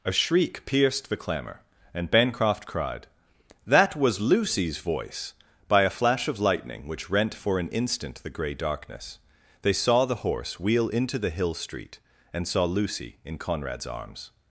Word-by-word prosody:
A - - -1
shriek 170 - +2
pierced 135 0 +2
the - - -3
clamor, - - -6 0.3
and 85 -1 -5
Bancroft 110 -3 +4
cried, - - -5 0.6
"That 195 - +7
was 130 -9 +2
Lucy's 105 - +2
voice!" - - -5 0.3
By 100 -1 +7
a 95 - +3
flash 120 +1 +2
of 100 - -3
lightning 90 -10 -1
which 80 0 -8
rent 105 +2 +2
for 95 -2 -1
an 85 - -4
instant 115 - -3
the - - -10
gray 75 - -4
darkness, 75 +1 -7 0.4
they 100 - +3
saw 120 +6 +4
the 125 -4 -4
horse - - -3
wheel 115 +5 +2
into 125 +4 -1
the 105 - -1
hill 85 0 -2
street, - - -9 0.3
and 85 0 -4
saw 90 - +2
Lucy 90 -9 -2
in 80 0 -9
Conrad's 75 -5 -5
arms. - - -10
100 Hz, 165 wpm, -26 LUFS, 85-120 Hz, 0.6 s, That